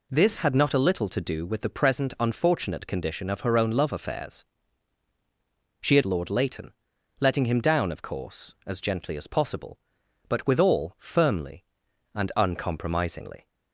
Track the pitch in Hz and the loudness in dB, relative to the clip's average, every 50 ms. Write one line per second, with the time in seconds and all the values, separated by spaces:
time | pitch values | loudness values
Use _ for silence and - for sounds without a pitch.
0 | _ _ 127 143 185 220 - - - 147 131 135 147 139 - 135 131 170 190 - | _ _ 2 4 4 4 4 2 2 2 4 4 4 4 2 2 2 2 2 0
1 | 107 95 - 101 85 - 82 78 82 90 110 104 - 107 _ - - 135 127 - | -2 -2 -2 -4 -2 -2 -2 -2 -2 -4 -4 -4 -4 -6 _ 2 2 2 2 2
2 | 139 131 - - 117 113 113 - - 175 175 - - - 87 73 - - 101 92 | -2 -4 -2 0 0 0 0 2 2 2 2 2 -2 -4 -4 -6 -6 -4 -4 -2
3 | 82 80 - - 95 92 101 - - 123 117 117 113 113 110 127 147 143 117 - | -2 -4 -4 -4 -4 -4 -4 -2 0 2 2 2 2 2 2 0 0 0 -2 -6
4 | - - - - - - - - - _ _ _ _ _ _ _ _ _ _ _ | -6 -8 -8 -8 -8 -10 -10 -12 -12 _ _ _ _ _ _ _ _ _ _ _
5 | _ _ _ _ _ _ _ _ _ _ _ _ _ _ _ _ - - 139 143 | _ _ _ _ _ _ _ _ _ _ _ _ _ _ _ _ 0 4 4 4
6 | - 98 92 87 87 98 101 117 139 127 - - - - _ _ _ _ _ _ | 4 4 0 -2 -2 -2 -2 -2 -2 -2 -4 -10 -14 -16 _ _ _ _ _ _
7 | _ _ _ _ 143 135 - 143 131 113 123 120 113 156 160 147 107 87 80 - | _ _ _ _ 2 2 2 2 2 2 2 2 2 2 2 2 0 -2 -4 -6
8 | - - 87 69 62 - - - - - - _ _ - 95 - - 101 95 87 | -8 -8 -8 -8 -8 -8 -8 -8 -8 -8 -10 _ _ -6 -6 -4 -2 -2 -2 -2
9 | - - 80 73 - - - 156 147 - - 82 - - - _ _ _ _ _ | -4 -6 -6 -6 -6 -2 -2 -2 0 0 -4 -6 -8 -14 -16 _ _ _ _ _
10 | _ _ _ _ _ _ 120 113 - - 131 131 185 196 131 73 76 87 _ _ | _ _ _ _ _ _ -4 -2 2 2 4 4 4 4 4 2 0 -6 _ _
11 | - - - 170 165 143 107 85 71 69 73 82 _ _ _ _ _ _ _ _ | -20 0 2 4 4 4 2 0 -4 -8 -12 -18 _ _ _ _ _ _ _ _
12 | _ _ _ 107 98 95 - - 104 92 87 - - 92 82 76 - 82 85 85 | _ _ _ -4 -4 0 2 2 2 2 0 -2 -4 -4 -4 -4 -4 -2 0 0
13 | 87 85 - - - - 50 - _ _ _ _ _ _ | 0 -2 -4 -6 -8 -12 -14 -16 _ _ _ _ _ _